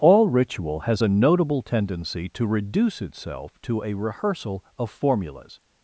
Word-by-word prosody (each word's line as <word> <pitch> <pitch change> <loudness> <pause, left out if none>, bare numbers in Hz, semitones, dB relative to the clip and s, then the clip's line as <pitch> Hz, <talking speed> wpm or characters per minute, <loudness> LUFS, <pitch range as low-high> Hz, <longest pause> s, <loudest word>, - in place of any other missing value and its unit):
All 200 +7 +9
ritual 90 - 0
has 115 -1 +1
a 110 - +4
notable 145 - +4
tendency 90 -6 -3
to 115 +5 -2
reduce 110 - 0
itself 90 -9 -10
to 110 -2 -3
a 105 - -4
rehearsal 110 - -4
of 120 -4 -3
formulas. 105 - -2
110 Hz, 145 wpm, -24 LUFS, 100-140 Hz, -, All